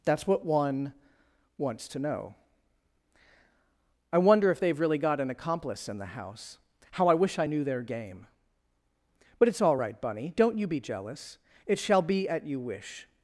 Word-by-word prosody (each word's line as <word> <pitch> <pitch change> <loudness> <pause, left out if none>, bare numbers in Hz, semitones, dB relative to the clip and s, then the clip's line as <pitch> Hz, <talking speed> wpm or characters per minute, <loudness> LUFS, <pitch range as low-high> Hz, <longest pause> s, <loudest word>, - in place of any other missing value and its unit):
That's 150 -2 +1
what 195 -1 +1
one 140 -3 0 0.6
wants - - -5
to - - -8
know. - - -5 1.8
I - - +4
wonder 200 +1 +7
if 170 - -3
they've 170 -5 0
really 155 -2 +2
got 150 -1 0
an 135 -1 -2
accomplice 150 -4 -5
in 100 - -8
the 100 - -10
house? 90 - -13 0.3
How 180 -1 +2
I 170 - +8
wish 185 +3 +2
I 160 - +2
knew 150 -1 -1
their 130 -3 -3
game! 110 -6 -10 1.1
But 235 - +8
it's 240 - 0
all - - +5
right, 125 -4 -4
Bunny; 140 +11 -6
don't 225 -1 +4
you 205 - -1
be 160 -6 -3
jealous; - - -10 0.3
it 200 -2 +1
shall 195 -3 +4
be 195 +3 0
at 165 -2 -4
you 140 -3 -5
wish." 125 - -10
155 Hz, 175 wpm, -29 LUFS, 135-185 Hz, 1.8 s, I